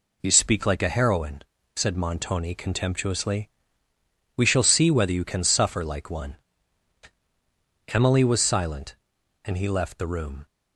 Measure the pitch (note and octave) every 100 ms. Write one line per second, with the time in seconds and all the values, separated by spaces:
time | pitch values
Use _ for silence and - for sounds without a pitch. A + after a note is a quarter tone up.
0 | _ _ F#2+ - - G#2+ G#2+ F#2 F2+ A#2+
1 | B2 F2+ D2+ C#2+ - _ _ - A2 F2+
2 | E2+ E2+ - F2+ E2+ F2+ - F2+ F#2 F#2
3 | G2 F#2 - G#2 G#2+ _ _ _ _ _
4 | _ _ _ - A#2+ C3+ A#2 - E3 C#3
5 | F#2+ F2+ F2 F#2+ E2+ - A2 F2+ D#2+ D2
6 | - D#2+ C#2+ C#2 _ _ _ _ _ _
7 | - _ _ _ _ _ _ _ - A2
8 | B2+ C3 B2+ A#2 - G#2+ E2+ D2 C2+ -
9 | _ _ _ _ - F#2 G2+ F#2+ E2+ -
10 | E2+ E2+ D2+ C#2 C#2+ _ _